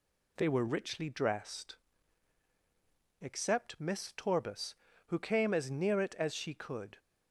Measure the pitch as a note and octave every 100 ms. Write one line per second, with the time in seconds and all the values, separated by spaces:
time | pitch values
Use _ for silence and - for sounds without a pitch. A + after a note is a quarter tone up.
0 | _ _ _ - E3 C3 A#2 D3+ - -
1 | D#3 - B2 G#2 - - - - _ _
2 | _ _ _ _ _ _ _ _ _ _
3 | _ _ C#3 - - A#3 - - D#3 G3
4 | - - - F3 G#2+ G#2 - - _ -
5 | _ E3 - A3 A3 F3+ C3 C3+ F#3+ G3+
6 | G3 - D#3 - - C#3+ - B2 G#2 -
7 | _ _ _